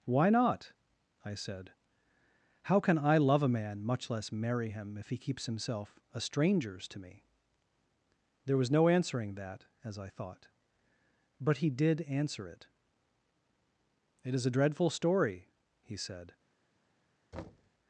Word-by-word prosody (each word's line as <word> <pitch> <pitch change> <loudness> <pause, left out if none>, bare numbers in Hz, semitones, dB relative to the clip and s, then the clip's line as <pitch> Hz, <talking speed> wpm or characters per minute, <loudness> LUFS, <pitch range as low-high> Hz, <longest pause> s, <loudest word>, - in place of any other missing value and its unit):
"'Why 135 +9 +4
not?' 235 +2 +3 0.5
I 105 0 -9
said. 95 -2 -10 0.9
'How 195 +3 +4
can 185 -4 +3
I 150 +1 +5
love 145 0 +5
a - - +4
man 105 -4 -3
much 125 +3 -3
less 110 -4 -5
marry 115 +1 -3
him 105 0 -11
if 105 - -13
he 125 - -4
keeps 135 +1 -6
himself 105 -2 -6
a 115 - -8
strangers 145 - 0
to 105 - -13
me?' 95 +2 -19 1.2
"There 135 0 +2
was 130 0 +1
no 160 +2 +6
answering 135 - +1
that, 95 +1 -12 0.2
as 105 -2 -10
I 95 -1 -11
thought. 90 -2 -13 0.9
But 150 +3 +1
he 165 - +1
did 155 +4 +1
answer 140 - -4
it. 85 - -19 1.6
"'It 130 - -6
is 130 -1 -1
a 130 - +2
dreadful 145 +6 +2
story,' 145 - 0 0.3
he - - -12
said. 90 -1 -10
125 Hz, 140 wpm, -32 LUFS, 105-150 Hz, 1.6 s, no